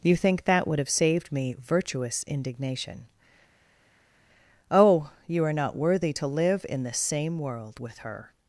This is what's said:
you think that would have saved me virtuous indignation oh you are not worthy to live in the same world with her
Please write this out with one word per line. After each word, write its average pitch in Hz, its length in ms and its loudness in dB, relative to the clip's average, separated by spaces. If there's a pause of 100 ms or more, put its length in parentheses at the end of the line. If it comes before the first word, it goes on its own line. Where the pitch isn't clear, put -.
you 175 140 6
think 185 300 0
that 180 220 2
would 151 120 0
have 139 120 -2
saved 165 420 0
me 131 280 -4
virtuous 131 640 -4
indignation 127 800 -6 (1600)
oh 185 400 6 (160)
you 170 180 0
are 156 80 0
not 147 240 -2
worthy 165 360 2
to 147 140 -4
live 170 420 0
in 135 140 -4
the 123 100 -6
same 156 460 -4
world 117 420 -8
with 120 200 -12
her 107 340 -14 (160)